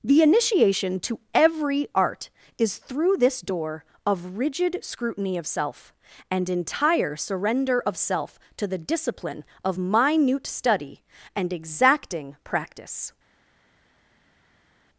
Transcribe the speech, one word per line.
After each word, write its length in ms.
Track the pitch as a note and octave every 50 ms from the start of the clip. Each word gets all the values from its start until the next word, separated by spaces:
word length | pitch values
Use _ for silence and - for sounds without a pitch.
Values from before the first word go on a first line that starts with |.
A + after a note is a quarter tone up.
| -
The 200 | G#3+ C#4 D4+ D#4+
initiation 760 | D4 E4+ A#4+ A4+ - A#4 E4+ A#3 G3 G3 - - F#3 F#3 F#3
to 180 | - - A#3 - _ _
every 560 | - C4 D4+ D#4+ E4 D#4 D4+ C#4+ C#4 C#4+ C#4+ - -
art 380 | F#3+ F#3 C3 - _ - - _ _ _ - _
is 200 | - A#3 G#3+ -
through 400 | - _ - A#3+ C#4 E4 F#4 G4
this 240 | D4+ A#3+ B3+ B3+ -
door 420 | - - F#3+ E3+ D#3 D#3 D#3 D#3 _ _ _ _ _
of 340 | G3+ G3+ F3 E3+ F3+ F#3
rigid 420 | G3+ B3+ D4+ C4+ - F4+ F4+ F4 - -
scrutiny 540 | - - - A#3+ A#3 - - G3 F#3+ F#3
of 80 | F3 D#3
self 480 | - - F#3 D3+ C#3+ - - - - _ _ _ _ - - - _
and 200 | F#3 F#3+ F#3 E3+
entire 680 | F3+ F3+ E3+ - - - C#4+ D#4 F4 D4+ F#3+ D3 D3
surrender 680 | D#3 - - G3 F3+ F#3+ G#3+ A#3+ C4 C4+ B3+ B3+ A#3+ -
of 100 | - F#3
self 440 | - - - F#3+ E3 C3+ - _ _ _ _ _
to 80 | - -
the 140 | E3+ F#3+ F3
discipline 640 | D#3+ - D#4+ D#4+ - - - - - D#3 C#3+ - D3+ _ _ _ -
of 160 | G3 F#3
minute 720 | F#3 F3+ F#3 G3+ A3+ B3+ D4 D#4 D#4+ D4 B3+ C4 C#4 C4+
study 560 | - - - - B3+ G#3+ - D3+ C#3 C#3+ _ _ _ _ - - - _
and 180 | G#3+ F#3 F3
exacting 840 | F3+ E3 D#3+ D#3+ D#3 - B3 B3+ D4 C#4+ - _ - D#3+ C#3+ C#3 C#3+ _ _
practice. 680 | - - D#3+ D3+ - - - - - - - - - _ _ _ _ _ _ _ _ _ _ _ _ _ _ _ _ _ _ _ _ _ _ _ _ _ _ _ _ _ _ _ _ _ _ _ _ _